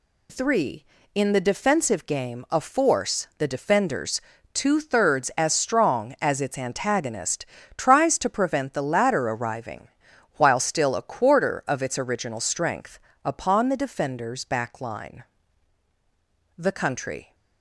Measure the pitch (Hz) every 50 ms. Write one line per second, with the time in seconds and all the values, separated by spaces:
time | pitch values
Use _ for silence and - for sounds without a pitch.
0 | _ _ _ _ _ - - - 262 285 277 196 147 101 - 151 _ _ _ _
1 | _ _ _ 202 208 202 202 196 175 202 190 - - 262 294 330 - - 220 160
2 | - - 147 139 127 123 120 120 127 _ 156 156 - - - 262 277 254 147 98
3 | 95 - - - - _ _ _ 151 143 131 127 - - 208 208 202 165 131 87
4 | 71 - - - - - - _ _ _ _ - - 277 294 311 302 _ - 233
5 | 208 165 139 131 127 - - - 160 160 - - - - 226 226 220 175 135 117
6 | 104 120 135 _ - 151 139 135 143 127 - 139 127 123 117 - - 208 208 196
7 | 151 123 113 98 82 - - - - _ - - - _ - - - 254 262 294
8 | 330 339 - - - 240 - - 190 165 - 143 131 135 - 151 139 147 160 185
9 | 233 269 233 151 127 110 110 110 123 113 110 117 117 - 69 - 113 _ _ _
10 | _ _ - - _ _ _ - 151 139 123 127 - - - 170 147 135 123 90
11 | - - - - 240 269 294 254 165 117 - - _ - 143 127 135 127 - 143
12 | 131 123 123 110 - 120 110 110 - - - - 170 147 117 76 - - - -
13 | _ _ _ _ _ 143 - - - 185 190 214 240 262 269 233 277 - - -
14 | 165 131 131 120 117 113 123 131 - _ 135 123 120 - - - 131 117 107 110
15 | - - - - - _ _ _ _ _ _ _ _ _ _ _ _ _ _ _
16 | _ _ _ _ _ _ _ _ _ _ _ - 165 190 185 - 185 143 127 -
17 | - - 78 62 - _ _ _ _ _ _ _